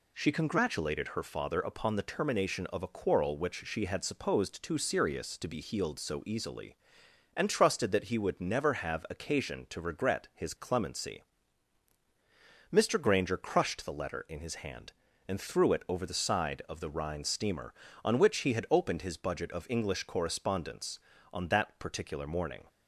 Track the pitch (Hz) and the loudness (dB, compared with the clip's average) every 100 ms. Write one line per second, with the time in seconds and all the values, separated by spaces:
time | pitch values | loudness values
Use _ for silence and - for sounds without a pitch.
0 | _ - 151 147 156 170 240 - 76 76 | _ 0 0 2 2 2 2 0 0 -2
1 | 71 - - 82 73 85 - - 110 104 | -2 -4 -4 -4 0 0 -2 -2 0 0
2 | - - 151 110 95 - 87 90 90 - | -2 -2 0 2 0 -2 -4 -4 -6 -4
3 | - 139 73 73 87 - - - 92 92 | 2 4 4 0 -4 -4 -8 -4 -2 -2
4 | - - - 151 95 - - 156 - 190 | -4 -4 0 2 2 -4 -4 -2 0 2
5 | 104 65 62 - 87 80 - 104 85 71 | 0 0 -6 -8 -6 -8 -4 -2 0 -2
6 | - 73 - 110 82 58 50 - _ - | -6 -6 -4 -4 -4 -8 -12 -18 _ -20
7 | - _ _ - 208 - 170 - 110 101 | -20 _ _ -2 0 6 6 6 2 2
8 | 98 117 98 - 87 117 151 117 85 80 | 2 2 2 0 0 2 2 2 -2 -2
9 | - - - 147 - 65 64 - 85 76 | -4 -10 0 0 0 -8 -8 -6 -4 0
10 | 131 87 - _ 82 - - 127 80 - | 2 2 -4 _ -8 -8 0 0 0 -4
11 | - 50 _ _ _ _ _ _ _ _ | -8 -10 _ _ _ _ _ _ _ _
12 | _ _ _ _ - - _ 185 226 208 | _ _ _ _ -20 -20 _ 4 4 2
13 | 123 95 90 92 - 175 - - - 73 | 6 6 4 -2 2 2 2 -4 -8 -6
14 | 69 - - 76 80 - 73 60 - _ | -6 -6 -8 -10 -8 -8 -8 -10 -16 _
15 | _ _ - 95 - 180 160 80 - 90 | _ _ -6 -6 0 4 6 6 2 -2
16 | 90 - - 101 76 69 - 82 85 78 | -2 -2 0 2 0 -4 -8 -8 -4 -4
17 | 78 76 71 - 107 82 60 - - - | -4 -4 -4 -2 0 -2 -6 -14 -20 -4
18 | - 120 208 - 143 113 - 160 - 82 | 2 6 6 4 0 0 4 2 4 -2
19 | 92 80 92 85 85 87 - 117 104 90 | -2 -4 -4 -2 -4 -6 -2 -2 0 -2
20 | - 95 82 - 107 95 76 55 - - | -2 0 0 0 0 0 -2 -8 -10 -10
21 | _ - - - 87 104 - _ - - | _ -20 -10 -6 2 2 2 _ -8 -6
22 | - 73 73 85 80 53 50 _ | -6 -6 -2 -2 -2 -6 -16 _